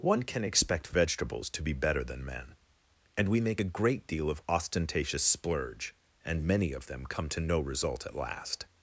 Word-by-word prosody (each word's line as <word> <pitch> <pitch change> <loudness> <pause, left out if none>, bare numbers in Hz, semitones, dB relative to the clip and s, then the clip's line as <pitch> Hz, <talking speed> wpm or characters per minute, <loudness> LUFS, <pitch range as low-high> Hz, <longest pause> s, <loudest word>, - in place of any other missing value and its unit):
One 125 - +3
can 125 -2 -4
expect 100 - +4
vegetables - - +1
to - - -4
be 80 0 -2
better 65 - +1
than 65 +1 -9
men: 65 -1 -10 0.6
and 105 -2 +2
we 115 +3 +4
make 110 -1 0
a 105 - +2
great 115 +8 0
deal 80 -1 -2
of 75 +1 -6
ostentatious 85 0 +1
splurge; - - +2 0.3
and 80 -1 -3
many 95 -2 +2
of 65 - -9
them 65 0 -10
come 80 - -5
to 75 - -3
no 80 0 +1
result 70 -3 -1
at - - -10
last. - - -5
85 Hz, 190 wpm, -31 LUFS, 75-100 Hz, 0.6 s, expect